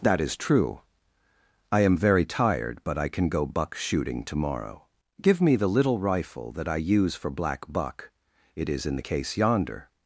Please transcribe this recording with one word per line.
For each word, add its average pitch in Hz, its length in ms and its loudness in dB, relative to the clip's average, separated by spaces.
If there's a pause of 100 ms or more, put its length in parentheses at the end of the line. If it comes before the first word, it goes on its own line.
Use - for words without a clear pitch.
"That 98 180 4
is 76 160 -2
true. 90 460 0 (880)
I 104 100 4
am 95 160 6
very 95 280 4
tired, 69 580 -2
but 73 140 -4
I 73 100 -2
can 85 220 0
go 76 160 0
buck 76 300 -4
shooting 64 480 -4
tomorrow. 69 600 -6 (360)
Give 190 200 4
me 156 140 6
the 101 120 2
little 123 320 2
rifle 90 540 -4
that 80 140 -6
I 80 100 -2
use 90 380 2
for - 140 -6
black 73 400 -6
buck; 76 420 -6 (440)
it 78 120 -4
is 71 180 -4
in 69 100 -2
the 65 80 -4
case - 380 -4
yonder." 101 520 0 (160)